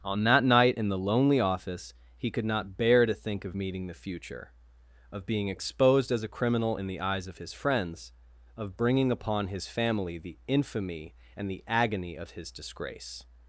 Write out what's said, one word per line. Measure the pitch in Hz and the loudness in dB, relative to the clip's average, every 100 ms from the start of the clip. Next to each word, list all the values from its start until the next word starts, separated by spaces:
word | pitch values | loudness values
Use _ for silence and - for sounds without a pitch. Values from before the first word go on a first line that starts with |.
On | 98 101 | -2 0
that | 110 135 | 4 4
night | 127 120 123 123 | 6 6 6 4
in | 104 | -2
the | 95 | 0
lonely | 95 117 139 139 | 2 4 4 4
office | 98 92 - 90 - - - - | 2 0 -4 -10 -12 -20 -20 -8
he | 117 | -4
could | 123 | -2
not | 110 110 98 95 | -2 -2 -4 0
bear | 117 123 | 6 6
to | 113 | 6
think | 104 110 101 | 2 -4 -6
of | 95 | -6
meeting | 98 95 92 92 | -6 -4 -6 -8
the | |
future, | 82 98 87 - 62 - - - - - - - | -10 -10 -10 -10 -14 -14 -20 -20 -20 -20 -20 -12
of | 101 95 | -10 -4
being | 110 101 | -2 -2
exposed | 95 - - 131 139 127 | -4 -10 4 6 6 2
as | 120 | -2
a | 107 | -4
criminal | - 120 120 113 | -2 0 2 0
in | 110 95 | -2 -6
the | 90 | -4
eyes | 95 95 90 | -2 -2 -6
of | - | -12
his | 87 | -14
friends, | - 143 127 87 82 - - - - - - | -4 0 0 0 -8 -16 -20 -20 -20 -20 -10
of | 104 92 | -10 0
bringing | 120 131 131 | 2 4 2
upon | 120 - 104 98 | 0 -2 -2 -2
his | 98 - | -6 -6
family | - 117 110 90 85 | -2 0 0 -2 -6
the | 85 - - | -10 -12 0
infamy | 139 139 113 92 82 82 - - - | 0 0 -4 -4 -6 -12 -18 -20 -8
and | 101 | -6
the | 95 - | -6 -2
agony | 113 117 101 87 76 | 0 2 0 -6 -10
of | 85 | -12
his | - 82 | -12 -14
disgrace. | - - - 69 - - - - - | -14 -16 -10 -10 -10 -16 -16 -20 -20